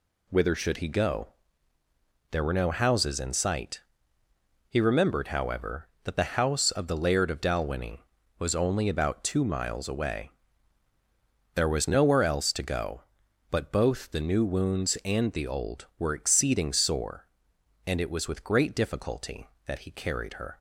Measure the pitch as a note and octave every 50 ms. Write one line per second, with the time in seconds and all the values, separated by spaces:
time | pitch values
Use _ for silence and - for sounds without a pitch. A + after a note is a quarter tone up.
0 | _ _ _ _ _ _ F#2 F#2 E2+ F2 E2 - - E2+ D2+ - F2+ D#2 - G2+
1 | A2 F#2+ B1+ G#1+ G#1 - _ _ _ _ _ _ _ _ _ _ _ _ _ _
2 | _ _ _ _ _ _ - D#2+ D2+ D#2 F2 F#2+ F#2 E2+ D2+ - A#2+ B2+ B2 G#2
3 | - D2 C#2 C2+ C2 C2 C2 - - G2+ E2+ C2+ A#1 - - - _ _ _ _
4 | _ _ _ _ _ _ _ _ _ _ _ _ _ _ - A#2+ A2 A2+ B2 D3+
5 | G3 F3+ F2 C#2+ C#2 - - C#2 B1+ B1 A#1+ A1+ A1 G#1 B1 C2+ - _ _ _
6 | _ - - - F2 - - - B2 C3+ C#3+ C#3 - - - G#2+ F2+ E2 E2+ D#2
7 | E2 F2 F#2 F#2+ F#2 E2 D#2+ D#2 - F2 F2 F2 D#2+ C#2+ C2+ B1+ A#1+ A1+ A1 -
8 | _ _ _ _ _ _ _ _ F2 E2+ - E2 F2 F2+ F#2+ G#2+ G#2+ G#2 F2 D#2+
9 | D#2 C#2+ B1+ - - - - D3 C#3 G#2+ D#2 B1+ A#1+ A#1+ A1+ B1 - - C2+ C#2+
10 | D2+ C2+ G#1+ G#1+ G#1+ - _ _ _ _ _ _ _ _ _ _ _ _ _ _
11 | _ _ _ _ _ _ _ _ _ _ _ F2 E2 D#2+ D#2 D2+ - - - C3+
12 | D3 C#3+ C#3 C3+ G#2+ E2 D2 C#2+ - - - - C#2+ - C#2+ A#1+ A1 G1+ G#1+ -
13 | _ _ _ _ _ _ _ _ _ _ - E2 C#2+ - - G2+ A2+ C3 C3 -
14 | - - - E2 D2+ E2 F#2 A2 A2+ G2 F2+ F#2 F#2+ F#2+ F#2+ F#2+ F#2+ F#2 - -
15 | _ F#2+ G2+ A2 A#2+ A2 - E2 C#2+ B1+ C2 C2+ A#1 A1 A1+ - - _ _ _
16 | E2+ D#2 D2+ - - - - - - C#3 C3 - E2 C#2+ C2+ - - - D#2+ C2
17 | A1+ G1+ G1+ - _ _ _ _ _ _ _ _ _ _ _ _ _ F#2+ F#2 E2+
18 | F2 - D#2+ E2 - - D#2 - - - G2+ A#2+ D3+ - - - A2 - - -
19 | - - A1+ G#1 - - - - - - _ _ _ - C2+ - - - - -
20 | - - C#2+ A#1+ A1+ G#1+ - - A#1 - - _